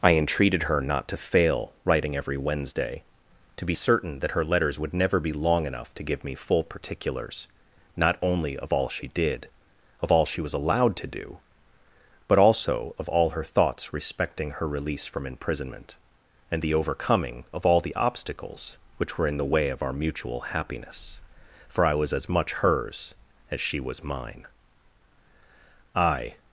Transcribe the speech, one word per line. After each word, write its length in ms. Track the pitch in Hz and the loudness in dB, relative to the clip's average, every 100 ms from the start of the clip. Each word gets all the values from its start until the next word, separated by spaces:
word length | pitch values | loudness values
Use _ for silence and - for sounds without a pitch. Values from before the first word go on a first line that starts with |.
I 100 | 92 | 6
entreated 500 | 80 76 - 101 87 | 6 2 4 4 4
her 180 | 78 73 | 0 0
not 260 | 67 71 - | 0 -4 -4
to 80 | 95 | -8
fail 560 | - 90 82 62 53 _ | 2 4 4 2 -4 _
writing 300 | - 80 76 | 2 2 2
every 220 | 69 69 69 | -4 -4 -4
Wednesday, 640 | 69 73 69 - 60 57 _ _ _ _ _ - | -2 -2 -4 -4 -4 -6 _ _ _ _ _ -8
to 80 | |
be 100 | 87 | -2
certain 480 | 85 - 117 85 71 | 0 4 2 0 -4
that 100 | 78 | -2
her 140 | 87 | 0
letters 340 | 80 87 76 73 | 2 2 2 -2
would 160 | 76 | -2
never 240 | 90 92 92 | 0 2 2
be 140 | 78 | 0
long 340 | 73 80 85 73 | 0 2 2 2
enough 260 | 62 60 | -6 -10
to 100 | - | -10
give 180 | 76 71 | -4 -4
me 120 | 69 | -4
full 280 | 65 - 87 | -10 2 2
particulars, 880 | - - - - - 64 57 - - _ _ _ _ - | 2 -10 -8 -4 -4 -4 -8 -10 -14 _ _ _ _ 0
not 200 | 82 - | 2 2
only 340 | 90 90 78 69 | 0 0 -2 -4
of 160 | - | -2
all 160 | 73 65 | 0 0
she 200 | - 65 | -4 -6
did, 400 | - 80 65 - _ _ _ _ _ | 0 0 0 -10 _ _ _ _ _
of 120 | - | 4
all 120 | 82 | 4
she 160 | 76 - | 4 -2
was 120 | 76 | -4
allowed 420 | 73 78 113 123 90 | -2 0 2 2 0
to 100 | - | -8
do, 320 | - - - _ _ _ _ _ _ _ _ - | -10 -12 -16 _ _ _ _ _ _ _ _ 4
but 100 | 98 | 8
also 560 | 101 113 - 60 65 - | 8 6 0 -2 -4 -8
of 120 | - | -2
all 220 | 85 82 | 2 2
her 120 | 80 | 0
thoughts 500 | 76 - 80 - - | 0 4 4 2 -8
respecting 580 | 76 - - 87 - 76 | -4 -4 -2 -4 -4 -6
her 180 | - 78 | -4 -4
release 360 | 71 73 71 | -2 -2 -4
from 220 | - 78 67 | -4 -6 -8
imprisonment, 720 | 64 - 73 65 55 - - _ _ _ _ _ | -6 -4 -4 -4 -10 -16 -20 _ _ _ _ _
and 140 | 82 | -2
the 120 | 80 | 2
overcoming 680 | 78 76 69 - 110 67 60 - | 2 0 -4 0 0 0 -8 -12
of 140 | - 90 | -2 4
all 140 | 87 | 4
the 140 | 82 - | 2 -2
obstacles 800 | 123 - - - - - - - - - | -2 -2 -8 -8 -10 -10 -12 -14 -20 -6
which 200 | - - | -4 0
were 80 | 78 | 0
in 100 | 73 | 0
the 80 | |
way 240 | 69 78 71 | 2 2 2
of 140 | 65 | -2
our 100 | 67 | -4
mutual 480 | 69 78 - - 62 - | -2 -2 -2 -6 -6 -4
happiness; 680 | 80 - 60 - - - - - - - - - | -6 -6 -10 -8 -8 -8 -8 -18 -20 -20 -20 -4
for 180 | - | 2
I 100 | 82 | 4
was 180 | 76 73 | 4 0
as 160 | 73 - | -2 0
much 240 | 90 - | 0 0
hers 600 | - 95 73 55 - - - - _ _ | 0 2 2 -2 -8 -10 -14 -20 _ _
as 80 | 71 | -4
she 220 | - 73 | -2 -2
was 200 | 64 - | -4 -6
mine. 440 | 71 69 57 - - _ _ _ _ _ _ _ _ _ _ - - - _ | -6 -6 -8 -14 -20 _ _ _ _ _ _ _ _ _ _ -20 -20 -20 _
I 420 | 92 85 69 57 - _ | 2 2 2 -6 -12 _